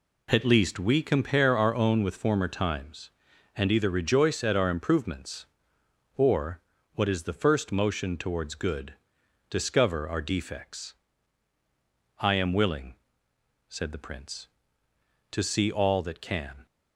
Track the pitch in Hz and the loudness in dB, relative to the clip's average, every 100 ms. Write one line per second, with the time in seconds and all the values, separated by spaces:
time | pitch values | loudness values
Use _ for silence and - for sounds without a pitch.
0 | _ _ - 113 127 120 90 - 92 151 | _ _ 0 2 6 6 6 0 0 0
1 | - 143 123 139 135 117 110 117 113 113 | 2 0 2 2 4 4 2 2 2 2
2 | 98 - 113 104 92 - 90 71 73 - | 0 0 0 0 0 -2 -2 -2 -8 -18
3 | - _ _ _ _ - 98 110 101 90 | -20 _ _ _ _ -2 2 2 2 0
4 | 82 131 156 - 113 101 92 87 - 165 | 2 4 4 0 0 2 2 0 0 0
5 | 113 69 - - - _ _ _ _ _ | 0 -10 -12 -14 -16 _ _ _ _ _
6 | _ - 135 90 76 87 _ _ _ - | _ 0 2 2 -2 -10 _ _ _ -2
7 | 101 92 - 85 143 151 - 98 104 - | 0 0 -4 0 2 2 0 0 0 -2
8 | 95 87 92 85 78 - 95 73 67 - | -6 -4 -4 -4 -6 -4 -4 -4 -8 -18
9 | _ _ _ _ _ 98 - 139 117 80 | _ _ _ _ _ -6 0 2 2 0
10 | 78 82 78 92 - 65 - - - _ | -4 -6 -2 -4 -4 -14 -14 -16 -16 _
11 | _ _ _ _ _ _ _ _ _ _ | _ _ _ _ _ _ _ _ _ _
12 | _ _ 101 98 92 92 104 73 65 - | _ _ 0 2 2 2 0 -2 -10 -20
13 | _ _ _ _ _ _ _ - 78 76 | _ _ _ _ _ _ _ -8 -8 -8
14 | - 69 73 - - _ _ _ _ _ | -14 -14 -14 -16 -18 _ _ _ _ _
15 | _ _ _ - 98 - 104 - 98 95 | _ _ _ -4 -2 0 0 2 2 2
16 | 82 80 - 90 69 69 - _ _ | -2 -10 -6 -6 -6 -14 -20 _ _